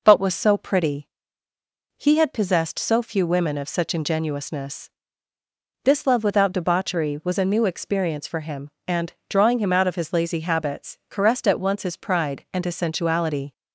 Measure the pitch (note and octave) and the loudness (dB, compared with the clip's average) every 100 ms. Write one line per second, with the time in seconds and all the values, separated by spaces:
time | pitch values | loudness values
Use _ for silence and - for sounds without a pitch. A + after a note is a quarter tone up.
0 | - G#3 F#3+ - G#3+ G#3 - F#3 D#3+ C#3+ | 8 6 4 0 0 0 0 0 0 -4
1 | - _ _ _ _ _ _ _ _ _ | -10 _ _ _ _ _ _ _ _ _
2 | D4 D4+ D#4+ - F#3 F3+ E3 - - A3+ | 2 4 2 0 0 0 0 -6 0 0
3 | A#3 G3+ E3+ F3+ E3 D3 C#3+ - E3 E3 | 2 -2 2 2 0 -4 -4 -4 -2 -2
4 | D3+ D#3+ D#3+ C#3+ - D3 C#3 - - _ | -2 -2 -2 -4 -6 -8 -8 -12 -18 _
5 | _ _ _ _ _ _ _ _ - D4 | _ _ _ _ _ _ _ _ 2 2
6 | C4+ B3 G#3 G3+ G3 F#3 E3 F3 - F3+ | 2 2 2 2 2 0 0 0 0 -2
7 | D3+ D3 F3+ F3+ F#3+ G#3+ G#3+ - - G3 | -2 -2 -2 0 0 2 0 -2 -4 -2
8 | F3+ D3+ - D#3+ D3+ C#3 C#3+ _ - F3 | 0 -2 -6 -6 -6 -8 -10 _ -4 -2
9 | E3 _ _ G3 A3 B3 G3+ F3+ F#3 F3 | -4 _ _ 2 4 2 2 2 2 -2
10 | D#3+ F3 E3+ E3 E3 E3 D#3 C#3+ - - | -2 -2 0 -4 -2 -2 -2 -6 -12 -20
11 | _ - G3+ B3 G#3+ F3 F#3+ G3+ F3+ - | _ 0 2 2 0 0 0 -2 -4 -8
12 | - F3+ D3+ C#3+ _ F3+ F3+ - E3+ - | -4 -2 -2 -6 _ -4 -4 -4 -4 -2
13 | E3 E3 E3 D3 C#3 _ _ | -2 0 -2 -4 -6 _ _